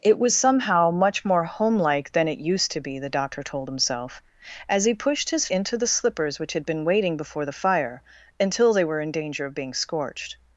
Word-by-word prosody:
It 215 +1 +6
was 245 -2 +4
somehow 230 -11 +4
much 190 +4 +1
more 180 -4 +3
homelike 170 -7 0
than 165 -1 +3
it 155 - -4
used 180 +4 +1
to 155 - -5
be, 135 -1 -8
the 140 +1 -9
doctor 140 0 -3
told 140 -1 -7
himself, 130 0 -2 0.4
as 200 +1 +2
he 235 +1 +3
pushed 285 +7 -1
his 320 -2 +1
into 195 +5 -1
the 240 - -1
slippers 160 -12 +1
which 160 - -6
had 160 -3 -4
been 160 -1 -3
waiting 180 -2 +2
before 150 -1 -6
the 140 - -8
fire 135 -10 0 0.4
until 220 +4 +3
they 185 -3 +3
were 155 -1 -3
in 155 0 -5
danger 150 -3 -5
of 135 - -12
being 135 -3 -7
scorched. - - -5
165 Hz, 210 wpm, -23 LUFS, 145-200 Hz, 0.4 s, It